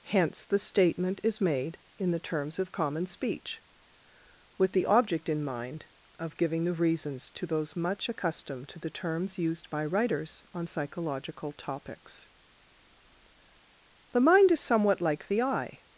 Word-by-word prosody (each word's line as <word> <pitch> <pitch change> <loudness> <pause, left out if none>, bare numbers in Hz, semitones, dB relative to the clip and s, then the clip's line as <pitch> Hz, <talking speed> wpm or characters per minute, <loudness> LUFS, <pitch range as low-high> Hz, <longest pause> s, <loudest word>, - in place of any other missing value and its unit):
Hence 185 -6 +1
the 200 - +2
statement 185 -1 +2
is 220 -1 0
made 160 -2 0 0.2
in 185 -3 0
the 170 - 0
terms 155 0 -4
of 185 0 -2
common 160 -1 -1
speech 180 -1 -5 1.0
with 190 0 +4
the 185 - +3
object 205 -7 +4
in 150 -2 0
mind 130 +2 -6 0.3
of 165 -2 -7
giving 165 0 +1
the 175 - +1
reasons 165 -5 -1
to 180 - -6
those 155 -1 -2
much 180 +3 -1
accustomed 160 - -3
to - - -12
the 160 -1 -6
terms 180 +3 -4
used 165 0 -2
by 150 0 -2
writers 160 -2 -1
on 170 -1 -4
psychological 150 -2 -5
topics. 140 -1 -9 1.8
The 245 - +3
mind 370 +8 +9
is 335 - +5
somewhat 210 -8 +4
like 155 -3 -1
the 205 +3 +2
eye. 265 +1 -1
170 Hz, 150 wpm, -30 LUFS, 155-190 Hz, 1.8 s, mind